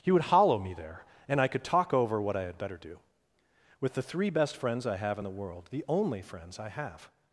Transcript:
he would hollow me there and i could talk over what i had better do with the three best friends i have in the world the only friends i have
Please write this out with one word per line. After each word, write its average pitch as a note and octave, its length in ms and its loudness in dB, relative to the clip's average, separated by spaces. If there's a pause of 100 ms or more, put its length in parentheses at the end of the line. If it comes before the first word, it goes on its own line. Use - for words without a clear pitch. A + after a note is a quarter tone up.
he F#3 100 2
would F3 120 6
hollow F3+ 360 6
me F#2 140 -6
there E2 320 -12 (220)
and C#3 120 2
i C3 80 6
could C3 160 -2
talk F3 300 2
over A2 280 2
what G2+ 140 0
i F#2+ 80 0
had F2 140 -8
better F#2+ 200 -8
do E2 220 -14 (800)
with C3+ 140 -2
the C3+ 80 -2
three F#3 280 -2
best D#3 280 0
friends B2 280 -2
i G#2 120 -2
have G#2 220 -2
in G2+ 60 -8
the G2+ 60 -6
world F#2+ 420 -10
the C#3 180 -6
only D#3 320 0
friends F2+ 380 -14
i G#2+ 100 -10
have G2+ 420 -12 (220)